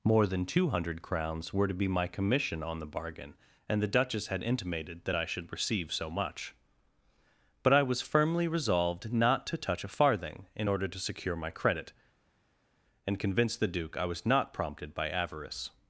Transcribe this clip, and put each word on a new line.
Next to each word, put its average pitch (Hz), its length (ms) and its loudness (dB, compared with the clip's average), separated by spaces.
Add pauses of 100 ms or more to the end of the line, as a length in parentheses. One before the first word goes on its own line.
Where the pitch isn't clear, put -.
More 110 220 8
than 92 220 0
two 180 220 2
hundred 85 340 -2
crowns 80 500 -2
were 98 160 4
to 95 60 -2
be 95 120 2
my 90 220 2
commission 98 560 0
on 82 140 -4
the 80 80 -6
bargain, 78 480 -8 (340)
and 104 140 2
the 104 120 0
Duchess 123 340 2
had 95 140 -2
intimated 87 640 -4
that 90 120 0
I 82 120 0
should 87 260 -6
receive 90 400 -2
so - 160 -4
much; 82 460 -6 (1080)
but 127 100 6
I 143 80 8
was 127 180 0
firmly 165 460 2
resolved 104 680 0
not 120 360 4
to 170 100 -4
touch - 240 -2
a - 60 -8
farthing, 98 680 0
in 104 160 0
order 98 180 2
to 90 120 -6
secure 90 380 -4
my 80 140 -4
credit, 82 440 -2 (1120)
and 98 140 -2
convince 110 380 0
the 110 100 0
Duke 87 300 -4
I 87 80 -2
was 87 200 -4
not 127 280 2
prompted 76 420 -6
by 78 140 -4
avarice. 80 640 -6 (160)